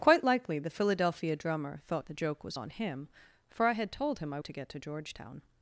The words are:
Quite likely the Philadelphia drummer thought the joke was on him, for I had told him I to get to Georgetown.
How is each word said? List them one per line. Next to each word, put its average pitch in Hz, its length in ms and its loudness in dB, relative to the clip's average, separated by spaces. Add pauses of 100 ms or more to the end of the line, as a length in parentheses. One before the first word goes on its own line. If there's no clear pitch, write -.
Quite 330 220 8
likely 247 340 2
the 151 140 -4
Philadelphia 175 640 2
drummer 151 520 -4
thought 160 200 -2
the 156 80 -10
joke 151 280 -2
was - 140 -8
on 127 140 -8
him, 147 400 -6 (400)
for - 180 2
I 233 60 4
had 214 180 -2
told 285 300 -2
him 147 120 -4
I 143 80 -6
to 156 140 -10
get 135 160 -10
to 147 100 -10
Georgetown. 147 600 -10 (200)